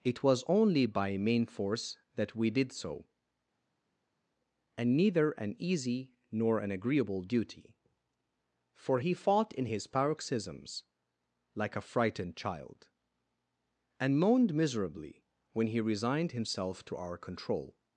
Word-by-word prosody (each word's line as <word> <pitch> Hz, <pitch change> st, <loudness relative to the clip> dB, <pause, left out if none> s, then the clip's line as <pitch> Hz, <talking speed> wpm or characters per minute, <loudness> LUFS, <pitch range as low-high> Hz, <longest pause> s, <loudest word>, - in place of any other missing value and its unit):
It 125 Hz, 0 st, -1 dB
was 130 Hz, -2 st, +5 dB
only 180 Hz, -, +6 dB
by 100 Hz, -2 st, -1 dB
main 115 Hz, +4 st, +3 dB
force 110 Hz, +1 st, -4 dB, 0.2 s
that 105 Hz, 0 st, -3 dB
we 115 Hz, 0 st, +2 dB
did 130 Hz, +3 st, +1 dB
so, -, -, -8 dB, 1.7 s
and 120 Hz, +2 st, +3 dB
neither 160 Hz, -3 st, +5 dB
an 105 Hz, -5 st, -6 dB
easy 130 Hz, -7 st, -2 dB, 0.2 s
nor 110 Hz, 0 st, +2 dB
an 100 Hz, -1 st, -4 dB
agreeable 100 Hz, -1 st, 0 dB
duty; 110 Hz, +4 st, -3 dB, 1.0 s
for 130 Hz, -, 0 dB
he 175 Hz, +8 st, +1 dB
fought 200 Hz, +5 st, +2 dB
in 130 Hz, -1 st, -3 dB
his 110 Hz, -4 st, -4 dB
paroxysms 130 Hz, -, -2 dB, 0.7 s
like -, -, -4 dB
a -, -, -4 dB
frightened -, -, -1 dB
child, -, -, -8 dB, 1.1 s
and 135 Hz, +3 st, +3 dB
moaned 230 Hz, +1 st, +6 dB
miserably 115 Hz, -, -2 dB, 0.3 s
when 115 Hz, 0 st, +1 dB
he 115 Hz, +1 st, 0 dB
resigned 120 Hz, +10 st, 0 dB
himself 100 Hz, -, -4 dB
to -, -, -8 dB
our 90 Hz, 0 st, -8 dB
control. 90 Hz, 0 st, -6 dB
120 Hz, 125 wpm, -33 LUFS, 105-150 Hz, 1.7 s, only